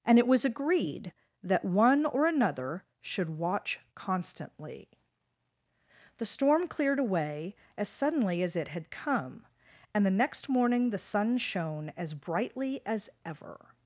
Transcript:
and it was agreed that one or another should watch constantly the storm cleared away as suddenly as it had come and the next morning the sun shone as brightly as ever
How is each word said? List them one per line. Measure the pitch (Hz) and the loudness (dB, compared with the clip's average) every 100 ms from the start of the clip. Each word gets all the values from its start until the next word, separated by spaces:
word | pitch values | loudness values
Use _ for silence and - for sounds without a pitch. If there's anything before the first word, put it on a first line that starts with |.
and | - 233 | 8 6
it | 240 | 8
was | 254 | 4
agreed | 269 226 285 359 170 - 175 _ _ _ | 4 -2 0 0 0 -6 -12 _ _ _
that | 180 185 | -2 0
one | 196 185 233 285 | 2 4 6 4
or | 302 269 | 2 0
another | 320 320 202 139 127 175 _ _ | 0 2 0 0 -6 -8 _ _
should | - - 165 156 | -8 -4 -4 -2
watch | 170 202 - - _ | -2 -2 -4 -10 _
constantly | - - 185 175 - - - 151 135 - _ _ _ _ _ _ _ _ _ _ - - - | -12 -4 -4 -4 -12 -14 -12 -12 -12 -16 _ _ _ _ _ _ _ _ _ _ -20 -20 -8
the | |
storm | 226 - 277 311 359 | -8 0 4 4 0
cleared | - 277 277 | 0 0 2
away | 247 180 151 151 170 - _ - | 2 0 0 -4 -8 -10 _ -6
as | 208 | -6
suddenly | - 285 320 202 175 | -2 0 2 0 2
as | 180 | 0
it | 170 139 | -2 -4
had | 156 160 | -8 -10
come | - 302 247 131 - - _ _ - _ | -10 -2 -2 -2 -14 -20 _ _ -20 _
and | 214 | 2
the | 196 | 4
next | 190 285 - - | 4 2 0 0
morning | 254 240 240 247 | 2 4 2 0
the | 202 | -2
sun | - 208 214 247 | -2 0 2 0
shone | - 190 160 151 151 - | -2 -2 -4 -4 -8 -8
as | 165 | -8
brightly | 147 - 170 240 254 269 269 | -8 -4 -2 -2 -4 -6 -4
as | - 220 - _ | -4 -4 -6 _
ever | - 151 - - - _ | -12 -12 -14 -18 -20 _